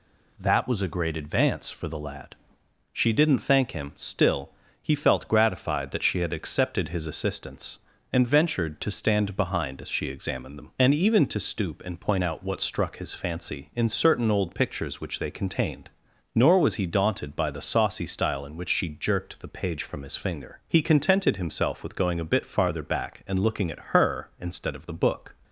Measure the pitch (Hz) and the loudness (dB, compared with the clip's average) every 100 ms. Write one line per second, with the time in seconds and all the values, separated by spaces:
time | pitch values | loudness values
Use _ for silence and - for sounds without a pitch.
0 | _ _ _ - 98 104 - 104 95 90 | _ _ _ -4 2 2 2 0 0 0
1 | 82 80 73 101 143 80 - - 82 78 | 0 -2 -2 0 2 0 -8 -8 -6 -6
2 | 73 69 - - _ _ _ _ _ - | -6 -10 -14 -20 _ _ _ _ _ -2
3 | 117 110 151 127 - 135 127 78 71 - | 0 4 4 4 4 2 2 -4 -8 -6
4 | - - 135 73 73 _ _ _ - 151 | -6 2 2 2 -4 _ _ _ -2 2
5 | 139 98 - 110 110 92 - 73 69 82 | 4 2 4 4 4 0 -2 -2 -2 -2
6 | - 90 85 80 - - 131 - 78 85 | -2 0 -2 -2 -2 0 2 0 -2 -2
7 | 78 - 104 - - 67 - - _ _ | -2 0 -2 -2 -8 -8 -8 -8 _ _
8 | _ 127 123 147 165 - 80 76 - - | _ 2 4 4 4 0 -2 -2 -4 0
9 | - 107 101 95 90 92 71 67 - - | 2 2 0 0 0 0 -2 -6 -6 -4
10 | 73 67 - 67 65 71 71 - 127 147 | -4 -4 -6 -6 -8 -12 -14 2 2 4
11 | 196 220 131 107 - - 95 - 92 87 | 4 4 2 0 -4 -2 -4 -4 -8 -4
12 | - 98 87 80 95 92 - - 92 - | 0 2 0 -2 -4 -4 -4 -2 -2 -2
13 | - - 90 82 - 73 - - 117 - | -8 -4 -4 -4 -4 -6 -6 0 0 4
14 | 165 113 113 104 90 - 127 - 78 - | 2 4 2 2 0 -2 -2 -2 -6 -6
15 | 78 - 78 - 95 - 92 67 - _ | -8 -4 -4 -2 -4 0 -2 -4 -16 _
16 | _ _ _ 113 135 185 135 101 90 98 | _ _ _ 4 6 6 4 2 0 2
17 | 104 - 76 71 78 71 - 113 107 - | 2 0 -6 -2 -2 -2 0 2 2 0
18 | 82 - 80 69 71 80 87 - 85 76 | -4 -2 -2 -2 -6 -8 -4 -2 -4 -4
19 | - 98 - - 78 - 92 80 - 76 | 0 0 -2 -14 -14 -4 -4 -4 -6 -8
20 | 69 - 98 78 120 - _ 165 - 151 | -6 -2 -2 -4 -8 -16 _ 0 4 4
21 | - 190 151 95 87 - 76 69 80 - | 4 2 2 0 -4 0 -2 -2 -8 0
22 | 90 85 82 131 - - 90 80 76 76 | 0 0 0 -2 0 0 0 0 -2 -2
23 | 64 - - 95 107 - 87 - - 180 | -2 -12 -4 0 0 0 -4 -4 0 2
24 | 107 65 - _ 87 - 80 71 - 82 | 2 -2 -10 _ -8 -4 -4 -6 -10 0
25 | 123 - - - _ | 0 0 -10 -20 _